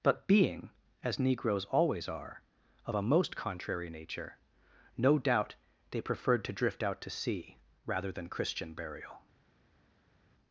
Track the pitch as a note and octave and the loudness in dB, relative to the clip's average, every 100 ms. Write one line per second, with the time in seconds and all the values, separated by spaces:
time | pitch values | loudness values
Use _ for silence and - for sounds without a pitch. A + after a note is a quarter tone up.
0 | C#3+ - - G#3 B2+ D#2+ - _ _ _ | 2 0 4 6 6 0 -12 _ _ _
1 | B2 G#2+ C3 B2+ A#2 G2+ - C3+ E3 F#2+ | -4 0 2 2 2 0 2 2 2 0
2 | E2 D#2+ D2 - _ _ _ _ - G#2 | -4 -8 -8 -14 _ _ _ _ -2 0
3 | G#2 D#3 - - - F2+ - F2+ F2 D#2+ | 4 4 2 -4 -6 -6 -4 -4 -4 -10
4 | D#2+ - D#2+ - _ _ _ - - - | -10 -10 -10 -14 _ _ _ -20 -14 2
5 | B2+ D3+ C3 A#2 - - _ _ _ A#2+ | 4 4 4 2 0 -8 _ _ _ -6
6 | - A2+ - A#2+ - G#2 A#2+ - G#2 F#2+ | -2 -2 2 2 0 0 0 2 -2 -2
7 | - - - G2 - - _ _ - F#2+ | -8 -6 -2 -4 -6 -20 _ _ -4 -2
8 | F#2+ F#2 F2 - - - E2 D#2+ D#2+ D2+ | -2 -6 -8 -4 -4 -4 -8 -8 -8 -10
9 | - - _ _ _ _ _ _ _ _ | -12 -16 _ _ _ _ _ _ _ _
10 | _ _ _ _ _ | _ _ _ _ _